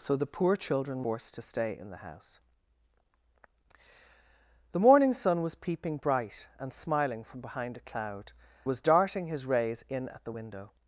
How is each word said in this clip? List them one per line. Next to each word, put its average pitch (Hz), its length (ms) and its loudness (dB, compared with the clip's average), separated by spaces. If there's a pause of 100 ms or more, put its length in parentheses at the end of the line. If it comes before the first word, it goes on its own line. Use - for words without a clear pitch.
So 139 140 0
the 139 100 -2
poor 185 300 2
children 135 480 -4
forced 117 340 -4
to 117 80 -10
stay 113 340 -4
in 101 140 -14
the 92 160 -14
house. - 340 -16 (2250)
The 175 80 -2
morning 269 320 10
sun 175 300 2
was 165 140 -2
peeping 165 420 -4
bright 127 500 -2 (100)
and 131 140 -8
smiling 143 500 0
from 123 200 -14
behind 120 340 -8
a 120 60 -14
cloud, 104 500 -8 (320)
was 131 160 -2
darting 180 460 4
his 147 180 -6
rays 117 420 0
in 131 220 -6
at - 160 -16
the 117 80 -8
window. 107 400 -12 (160)